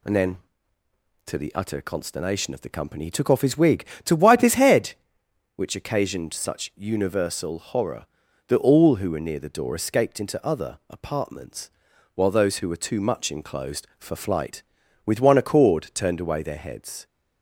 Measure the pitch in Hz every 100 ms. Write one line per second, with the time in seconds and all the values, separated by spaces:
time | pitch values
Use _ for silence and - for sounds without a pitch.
0 | - 101 92 92 _ _ _ _ _ _
1 | _ _ - 76 73 - 92 71 - 78
2 | - 69 87 101 - 67 - - 73 76
3 | 80 - 143 131 135 131 165 104 - -
4 | - 160 202 240 240 233 269 147 - -
5 | _ _ _ _ _ - 92 95 - 110
6 | 98 92 80 - - - - _ 101 110
7 | 98 98 85 - 82 80 - 127 92 58
8 | - _ _ _ _ 123 123 151 165 110
9 | 95 78 80 73 73 - 64 80 - 123
10 | 117 - 104 - 143 143 71 - _ -
11 | - 143 - 65 62 - - _ _ _
12 | _ - 95 107 104 - 90 82 - 110
13 | 104 - - 73 - 69 67 76 _ _
14 | - 80 - 90 67 - _ _ _ _
15 | - 110 135 135 - 151 123 78 - -
16 | 95 87 85 80 78 73 78 53 - -
17 | - _ _ _